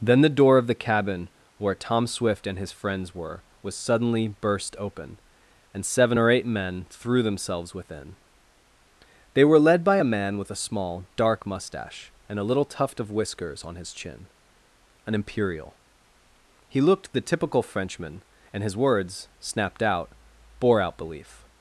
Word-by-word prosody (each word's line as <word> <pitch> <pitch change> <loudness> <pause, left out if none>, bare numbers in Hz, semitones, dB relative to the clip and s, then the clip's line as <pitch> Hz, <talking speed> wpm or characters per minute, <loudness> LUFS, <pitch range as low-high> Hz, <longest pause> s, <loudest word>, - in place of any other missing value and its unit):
Then 120 +4 +6
the 155 - +8
door 135 -2 +7
of 130 - +4
the 120 -1 0
cabin 100 -6 -1 0.3
where 100 -2 -1
Tom 115 +5 -1
Swift 115 -4 -1
and 95 -2 -5
his 95 -2 -8
friends 95 -3 -6
were 85 -4 -11 0.2
was - - -8
suddenly 115 -1 0
burst 100 -1 -3
open, 100 0 -11 0.6
and 100 - -6
seven 120 -2 +4
or 115 0 +5
eight 120 0 +4
men 95 -5 -4
threw 125 +1 0
themselves 95 -5 -4
within. 95 -2 -14 1.2
They 135 - +8
were 155 +1 +9
led 165 +3 +6
by 195 0 +5
a 195 - +4
man 100 -4 -1
with 100 0 -8
a 100 - -4
small, 90 -4 -6
dark 110 -2 +1
mustache 95 -2 -10 0.2
and 105 0 -6
a - - -3
little 130 +7 +1
tuft 140 -3 -4
of 105 -3 -7
whiskers 110 +1 -5
on 85 +1 -13
his 90 -2 -12
chin - - -14 0.8
an 110 - -2
imperial. 100 -5 -5 0.9
He 135 - -1
looked 190 +6 +3
the - - 0
typical 170 -2 0
Frenchman, 95 -2 -8 0.3
and 100 - -6
his 105 -1 -4
words, 100 -8 0
snapped - - -4
out, - - 0 0.5
bore 120 -4 +5
out - - -4
belief. 80 -1 -14
105 Hz, 165 wpm, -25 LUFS, 95-125 Hz, 1.2 s, were